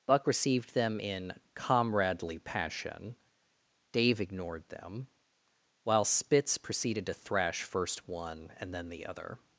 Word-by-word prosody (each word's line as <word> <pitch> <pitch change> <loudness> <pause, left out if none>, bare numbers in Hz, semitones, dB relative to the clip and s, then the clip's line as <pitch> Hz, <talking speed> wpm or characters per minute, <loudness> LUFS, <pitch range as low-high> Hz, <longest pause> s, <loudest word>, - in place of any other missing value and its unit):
Buck 140 +1 +5
received 125 -3 +2
them 115 -3 +1
in 95 -3 -5 0.2
comradely 95 -9 +2
passion, - - -5 0.8
Dave 120 -1 +4
ignored 85 -4 -7
them, 115 +9 -11 0.8
while 110 -2 +4
Spitz 140 +4 +5
proceeded 110 -5 -2
to - - -2
thrash - - -1
first - - -3
one 80 -2 -9
and 90 - -8
then 85 -1 -7
the 85 -1 -11
other. - - -10
100 Hz, 125 wpm, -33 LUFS, 85-120 Hz, 0.8 s, Buck